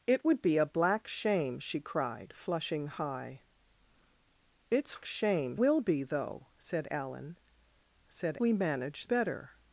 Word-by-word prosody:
"It 255 +4 +4
would 320 -5 +5
be 160 -4 +4
a 155 - +6
black 175 +8 +2
shame," 170 - 0
she - - -3
cried, - - -4
flushing 160 -3 -3
high. 135 -3 -6 1.3
"It's 275 +5 +1
shame 175 - 0
will 285 +7 +5
be, 165 - +1
though," 135 -1 -4
said 160 -5 -4
Alan, 140 +4 -6 0.7
"said 165 +2 -4
we 235 -1 +4
manage 145 - -1
better." 245 -1 0
165 Hz, 130 wpm, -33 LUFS, 145-220 Hz, 1.3 s, a